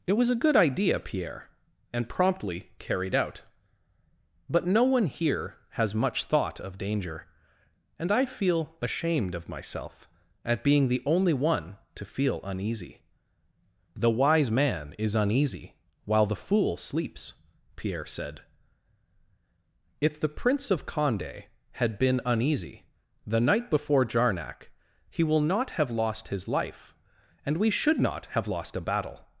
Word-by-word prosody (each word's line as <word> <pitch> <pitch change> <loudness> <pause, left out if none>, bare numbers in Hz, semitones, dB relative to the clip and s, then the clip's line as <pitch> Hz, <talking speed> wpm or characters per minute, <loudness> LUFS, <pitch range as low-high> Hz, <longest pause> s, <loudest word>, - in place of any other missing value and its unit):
"It 190 - +4
was 240 +3 +4
a 245 -2 +1
good 305 -1 +4
idea, 175 - +4
Pierre, 90 -5 -7 0.4
and 120 -1 -2
promptly 180 - -1
carried 95 0 -2
out. - - -1 1.1
But 170 +1 +2
no 215 +6 +5
one 255 -3 +4
here 160 0 -2
has 110 -4 0
much 110 - 0
thought - - +1
of 95 0 -10
danger, 95 -5 -4 0.7
and 175 +4 -1
I 255 +6 +4
feel 170 - -1
ashamed 150 - -1
of 85 - -9
myself - - -6 0.3
at 120 0 -1
being 145 -1 +5
the 125 0 0
only 170 +3 +3
one 130 - 0 0.2
to 105 - -8
feel 135 +7 -1
uneasy." 100 +1 -5 0.9
"The 115 - +2
wise 140 +4 +4
man 110 - 0
is 110 0 0
uneasy 115 +6 +1 0.3
while 110 0 +4
the 105 -2 -4
fool 200 - +2
sleeps," - - -2 0.4
Pierre - - -5
said. - - -5 1.6
"If 150 0 +1
the 155 - 0
Prince 260 - 0
of 175 -7 0
Conde 140 -11 -2 0.3
had 110 -4 -1
been 130 -1 +3
uneasy, 120 - 0 0.4
the 115 +2 +2
night 220 - +3
before 145 -3 +3
Jarnac, 115 -7 -1 0.4
he 165 - +1
will 155 -1 +3
not 195 - +1
have 150 -6 0
lost 110 -1 -1
his 100 -2 -3
life, - - -3 0.5
and 150 +3 0
we 215 +4 +3
should 300 +10 +3
not - - 0
have - - 0
lost - - -4
a - - -3
battle. - - -4
135 Hz, 145 wpm, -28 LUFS, 110-170 Hz, 1.6 s, no